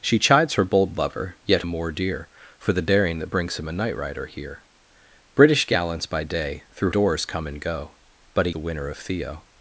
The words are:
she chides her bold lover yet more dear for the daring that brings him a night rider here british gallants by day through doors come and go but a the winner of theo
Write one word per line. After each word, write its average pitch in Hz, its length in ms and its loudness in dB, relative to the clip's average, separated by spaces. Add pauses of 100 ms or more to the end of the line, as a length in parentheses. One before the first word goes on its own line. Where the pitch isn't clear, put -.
she - 160 2
chides 143 380 4
her 101 100 4
bold 95 320 2
lover 78 480 -4
yet 92 200 2
more 82 260 -4
dear 92 360 -6 (300)
for - 160 -2
the 90 80 0
daring 87 380 2
that 80 100 -6
brings 87 280 -2
him 78 100 -8
a 80 60 -6
night 92 220 -4
rider 69 300 -8
here 71 380 -12 (720)
british 147 320 8
gallants 85 400 -2
by 78 160 -2
day 76 480 -6
through - 180 -2
doors 87 380 0
come 82 200 -6
and 73 140 -10
go 78 320 -6 (400)
but 92 140 2
a 90 40 0
the 82 100 -4
winner 78 300 -4
of 71 80 -10
theo 78 460 -6 (180)